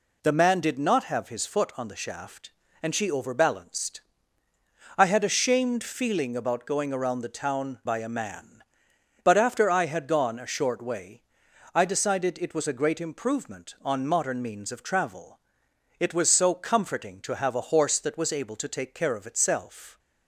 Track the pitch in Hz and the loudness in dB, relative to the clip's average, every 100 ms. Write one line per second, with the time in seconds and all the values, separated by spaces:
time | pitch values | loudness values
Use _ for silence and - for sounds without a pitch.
0 | _ _ 156 151 175 185 156 127 151 247 | _ _ 0 4 4 4 0 0 2 2
1 | - 135 - 110 - 202 185 - 113 98 | 2 -6 -4 -8 -4 -2 -2 -4 -10 -8
2 | - 87 92 - - _ _ _ 160 156 | -10 -10 -14 -18 -20 _ _ _ -4 -2
3 | 208 143 123 123 156 98 90 - - - | 0 -2 -4 4 4 2 -8 -8 -8 -10
4 | _ _ _ _ _ _ _ _ - - | _ _ _ _ _ _ _ _ -10 4
5 | 190 208 196 - - 254 254 240 - - | 4 4 2 0 2 2 2 -2 -6 -4
6 | 247 190 127 120 120 120 - 147 143 131 | -2 0 -2 -2 -2 -4 -2 -2 -2 -2
7 | 127 123 117 - 143 135 135 123 123 113 | -2 -2 -6 -4 -2 -2 -4 -6 -4 -4
8 | 113 117 107 87 - - _ _ _ _ | -4 -6 -6 -10 -18 -20 _ _ _ _
9 | _ _ 180 180 240 - 208 180 165 165 | _ _ 4 6 4 2 2 2 0 -4
10 | 139 156 123 117 123 - 135 113 120 110 | 0 0 0 -4 -8 -2 0 -2 -6 -6
11 | 92 113 _ _ _ _ - 165 180 185 | -8 -20 _ _ _ _ -2 2 2 2
12 | 208 190 180 - 170 160 147 123 151 156 | 0 2 0 -2 -6 -2 -4 0 0 0
13 | 165 151 240 277 - 92 87 - 135 135 | -6 -4 -2 -2 -4 -16 -16 -8 -2 -2
14 | 135 170 135 123 120 104 104 123 - 190 | 2 0 0 -4 -6 -8 -10 -10 -2 0
15 | 143 92 85 - _ _ _ _ _ _ | -2 -8 -18 -20 _ _ _ _ _ _
16 | 170 165 156 - 180 180 - 202 185 131 | 0 2 4 6 4 2 0 0 0 -6
17 | 104 92 - 123 135 120 - 160 143 - | -8 -14 -8 -2 0 -2 4 4 4 2
18 | 151 156 160 147 113 110 143 - 131 - | -2 -2 -4 -2 -6 -8 -8 -6 -8 -2
19 | 160 110 - - - 143 123 - - - | -2 -2 -6 0 2 2 -2 -20 -20 -20
20 | _ _ | _ _